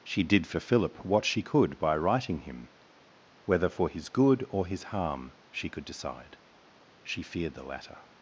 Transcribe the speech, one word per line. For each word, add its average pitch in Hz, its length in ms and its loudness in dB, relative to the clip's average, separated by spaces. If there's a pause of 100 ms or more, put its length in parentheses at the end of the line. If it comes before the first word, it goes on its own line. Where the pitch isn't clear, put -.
She - 200 -2
did 92 240 6
for 85 120 -2
Philip 104 460 2
what 101 200 2
she - 180 0
could 82 360 2
by 78 180 2
writing 90 440 0
him, 62 320 -12 (760)
whether 90 240 2
for 87 200 0
his 80 200 -8
good 131 400 4
or 95 180 -2
his 92 180 -6
harm 73 480 -4 (180)
she - 200 -8
could 76 140 -12
decide. 69 540 -12 (640)
She - 200 -10
feared 82 320 -4
the 65 100 -14
latter. 67 340 -12 (240)